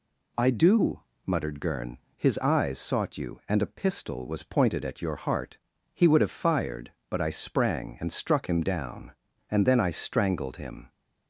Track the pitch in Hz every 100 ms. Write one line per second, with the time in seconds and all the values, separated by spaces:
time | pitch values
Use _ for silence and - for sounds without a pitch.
0 | _ _ _ - 127 113 170 220 131 67
1 | _ _ - 87 76 73 87 67 60 60
2 | _ _ 139 101 135 156 80 67 - 123
3 | 101 - 64 55 - 107 104 - 190 -
4 | - 64 64 80 - - 123 85 67 -
5 | 82 73 - 92 65 - _ _ _ _
6 | 175 147 104 - 170 151 71 58 60 _
7 | _ 85 80 - - 135 117 76 57 60
8 | 87 - - 147 - 85 80 87 64 -
9 | 65 _ _ _ _ 107 101 127 90 82
10 | - 120 101 82 67 67 67 57 60 _
11 | _ _